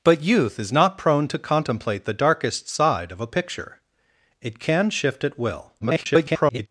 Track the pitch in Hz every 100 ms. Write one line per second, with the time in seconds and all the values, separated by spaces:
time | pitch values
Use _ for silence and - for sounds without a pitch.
0 | - 165 160 233 117 - 101 135 190 -
1 | 165 147 147 - - 151 151 113 - 101
2 | - 104 147 160 123 - - - 156 98
3 | 85 90 113 180 175 - - - _ _
4 | _ _ _ _ 123 - - 160 208 -
5 | 139 - 143 - 117 78 - _ 110 160
6 | - 160 151 160 151 123 107